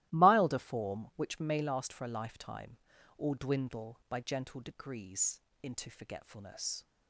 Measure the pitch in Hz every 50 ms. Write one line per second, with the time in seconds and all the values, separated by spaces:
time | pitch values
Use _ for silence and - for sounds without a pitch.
0 | _ _ - 160 175 190 220 220 190 151 143 123 - - - 117 107 98 98 107
1 | 110 - _ - 151 - - - 160 151 151 151 151 147 135 131 123 - - -
2 | 131 120 117 110 113 113 - - - - 110 107 104 107 113 _ _ _ - -
3 | - - - - 147 147 143 123 - 131 139 135 131 123 - 117 110 110 120 -
4 | _ _ 123 123 123 - 143 131 131 - - 135 117 120 - - - 139 131 113
5 | 98 92 92 95 - - - - _ _ _ _ - 139 120 - - 120 - -
6 | 113 - 104 78 - - - 107 101 95 98 - - - - - - _ _ _
7 | _